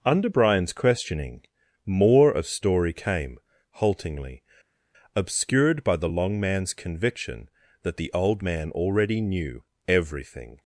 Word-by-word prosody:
Under 220 +6 +3
Brian's 105 - +3
questioning, 75 - -1 0.4
more 115 +10 +7
of - - -3
story 90 -5 0
came, 85 -10 -5 0.3
haltingly, 75 -11 -4 0.7
obscured 150 +4 +1
by 85 - +2
the 85 - -2
long 90 +5 -2
man's 95 -2 -1
conviction 85 -2 -5 0.3
that - - -5
the 80 - -7
Old 95 +3 0
Man 80 -4 -4
already 105 +5 0
knew 85 - -5 0.2
everything. 80 -6 -2
95 Hz, 115 wpm, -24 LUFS, 85-105 Hz, 0.7 s, more